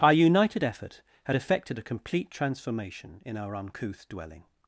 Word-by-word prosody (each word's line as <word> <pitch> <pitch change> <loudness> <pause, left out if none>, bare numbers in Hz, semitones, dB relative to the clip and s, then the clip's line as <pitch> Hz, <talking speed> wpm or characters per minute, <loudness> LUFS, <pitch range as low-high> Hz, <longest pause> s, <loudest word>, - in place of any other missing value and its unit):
Our 150 +1 +10
united 170 +5 +6
effort 115 - -5 0.2
had 135 - +1
effected 135 0 0
a - - -7
complete 120 +10 -4
transformation 115 - -5
in 115 -4 -8
our 105 -1 -7
uncouth 100 +1 -9
dwelling. 80 +1 -13
115 Hz, 155 wpm, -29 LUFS, 100-150 Hz, 0.2 s, Our